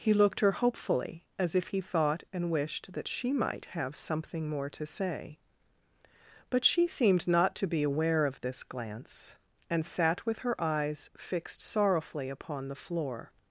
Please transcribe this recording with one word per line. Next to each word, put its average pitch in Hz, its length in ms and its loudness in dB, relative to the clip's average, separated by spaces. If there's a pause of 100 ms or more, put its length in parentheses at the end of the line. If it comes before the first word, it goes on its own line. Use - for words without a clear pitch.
He 214 120 6
looked 208 240 6
her 196 140 6
hopefully, 170 720 0 (100)
as 175 160 0
if 185 140 2
he 196 120 -4
thought 160 440 0 (100)
and 175 160 -2
wished 151 440 -2
that - 140 -6
she - 240 -2
might 240 340 0
have 147 300 -4
something 160 540 -4
more 143 180 -2
to - 200 -8
say. 165 500 -4 (1120)
But 254 160 2
she 339 220 4
seemed 196 400 4
not 175 300 4
to 190 100 0
be 156 160 2
aware 156 420 2
of 135 160 -2
this 127 220 -4
glance, - 720 -8 (340)
and 165 160 0
sat 165 400 0
with 226 140 -2
her - 200 -2
eyes 151 560 -2
fixed - 460 -6
sorrowfully 170 680 0
upon 135 380 -6
the 139 60 -6
floor. 139 580 -4 (180)